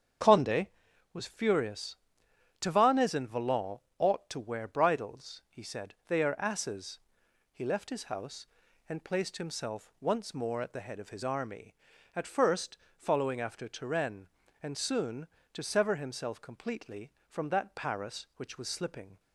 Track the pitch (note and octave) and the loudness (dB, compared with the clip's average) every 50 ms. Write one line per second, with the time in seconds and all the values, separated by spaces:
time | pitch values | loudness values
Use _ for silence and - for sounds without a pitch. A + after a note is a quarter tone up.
0 | _ _ _ _ - A3 G#3+ F3 C3 A2 A2 D3+ F#3+ - _ _ _ _ _ _ | _ _ _ _ 8 10 10 10 8 4 2 2 0 -2 _ _ _ _ _ _
1 | _ _ _ E3+ - - - - A3 A3 G3 D#3+ A#2+ G#2 G#2 - - - - _ | _ _ _ -12 -12 -12 -6 -2 2 4 4 4 2 0 -4 -8 -10 -12 -12 _
2 | _ _ _ _ _ _ _ _ _ _ _ _ - F#3+ D#3+ G3+ A3 B3+ C4 C4 | _ _ _ _ _ _ _ _ _ _ _ _ -6 2 6 6 8 8 6 6
3 | B3+ G#3+ - C#3+ B2+ G#2+ A2 A#2+ A#2+ B2 C3 A#2 F#2+ F#2+ G2+ - _ _ _ _ | 4 2 2 -2 -4 -2 -4 -2 2 2 2 0 0 -4 -8 -10 _ _ _ _
4 | D#3+ F#3+ G3 - - _ - C#3 A2 G#2+ A#2 A2+ A2 A2 - C#3 D#3 E3+ E3 C3+ | 4 4 4 2 -4 _ -10 -10 -6 -4 -6 -6 -6 -4 4 4 6 6 6 2
5 | A2+ G#2 - A#2 - - - - _ _ _ - G#2+ - - A#2 G2 G2+ - _ | -2 -8 -10 -14 -16 -16 -16 -16 _ _ _ -14 -14 -10 -8 -8 -10 -10 -14 _
6 | _ - F3 D#3+ D#3 C#3+ C#3 - - G#3+ G#3 - - - G#2 G2 F#2 - - - | _ 0 2 4 4 2 2 0 -2 -2 -2 -2 -4 -6 -6 -6 -8 -12 -16 -16
7 | _ _ _ _ _ _ _ _ _ _ _ - C3 B2 F3 G3+ - - C4 A3 | _ _ _ _ _ _ _ _ _ _ _ -6 -2 -2 -2 -2 -2 -6 -8 -8
8 | - - - G2 G2+ C#3+ - - - _ _ _ _ _ _ _ _ - D#3+ D#3+ | -6 -8 -8 -8 -8 -10 -12 -16 -16 _ _ _ _ _ _ _ _ -8 -8 -8
9 | _ - F#3 F#3 F#3 - - - F3 E3 - - - A2+ A2 G#2+ - - _ _ | _ -2 -2 -2 -2 -2 -6 -8 -8 -8 -6 -6 -4 -4 -6 -6 -10 -16 _ _
10 | C3 D3+ G#3+ A#3 G#3 - - C#3 A#2+ A#2 A#2 A#2 B2 - - C3 G2 A#2+ A2 G2 | 0 0 0 0 -2 -8 -6 -4 -2 -2 -2 -2 -4 -4 -8 -10 -8 -8 -10 -10
11 | G2+ - A2+ G2 A2 B2+ C3+ C#3 C3 A2 G2+ - - G2 _ _ _ _ - - | -10 -10 -10 -6 -4 -2 -2 -2 -4 -6 -8 -12 -14 -20 _ _ _ _ -20 -20
12 | - _ _ F3 E3+ - - - C4 F3+ F3 F#3 - - - _ _ _ _ _ | -20 _ _ -6 -6 -4 4 4 6 6 6 2 -2 -10 -12 _ _ _ _ _
13 | - - D#3 C#3+ C#3 C3+ B2+ A#2+ A#2 A2+ - - B2+ - - - C3 B2 D#3 E3 | 0 2 2 4 4 0 0 -2 -4 -4 -4 -8 -12 -12 -10 -10 -4 -2 0 0
14 | D3+ A#2+ G#2 G2 F#2+ _ _ _ _ _ _ _ - D3+ C#3+ - - - C4 A#3+ | 0 0 -4 -10 -16 _ _ _ _ _ _ _ -10 -8 -6 -4 -4 -2 0 0
15 | E3 A#2+ A2+ C3 D#3+ - _ _ _ _ _ - D3+ - - G3+ G#3 G#3+ G3+ C#3+ | 0 -2 -4 -8 -10 -12 _ _ _ _ _ -10 -8 2 2 4 4 4 2 0
16 | D3 C3 B2+ - C3+ A#2+ A2+ - - - A#2 _ - A#3 A#3 - - - G#2+ G2+ | -2 -6 -6 -4 -4 -4 -6 -6 -12 -16 -16 _ -6 -6 -6 -6 -8 -10 -10 -10
17 | A2 C#3 _ _ _ _ - - - D3 F3+ G3 - - _ - - C#3+ A2 G2 | -10 -12 _ _ _ _ -6 -4 -2 0 0 0 0 -2 _ -6 -4 -2 -2 -2
18 | G2+ A2 - - - _ _ - C3 - - - B2 - - - F#3 E3+ - B2+ | -4 -6 -8 -12 -14 _ _ -12 -10 -10 -8 -10 -8 -8 -6 -6 -6 -6 -6 -10
19 | G2 G2 G2 _ _ _ | -16 -16 -20 _ _ _